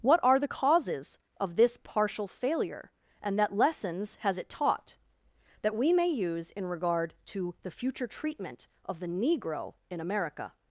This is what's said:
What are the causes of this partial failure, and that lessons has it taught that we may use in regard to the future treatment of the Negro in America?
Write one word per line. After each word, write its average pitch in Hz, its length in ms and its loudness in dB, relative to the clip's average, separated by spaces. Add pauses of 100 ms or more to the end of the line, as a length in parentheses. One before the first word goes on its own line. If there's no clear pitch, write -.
What 285 220 6
are 262 160 6
the 277 80 0
causes 262 720 0 (240)
of 170 160 -4
this 240 200 6
partial 208 480 -2
failure, 247 680 -4 (300)
and 202 160 0
that 208 180 2
lessons 208 680 0
has 185 160 0
it 180 100 -8
taught - 480 -2 (680)
that 214 140 0
we 277 160 2
may 349 160 4
use 175 440 -2
in 196 140 -6
regard 170 480 -2 (120)
to 180 280 -4 (100)
the 175 80 -8
future 254 360 -4
treatment 196 600 -8 (180)
of 175 140 -6
the 175 80 -6
Negro 170 680 -2 (160)
in 175 100 -6
America? 165 540 -4 (180)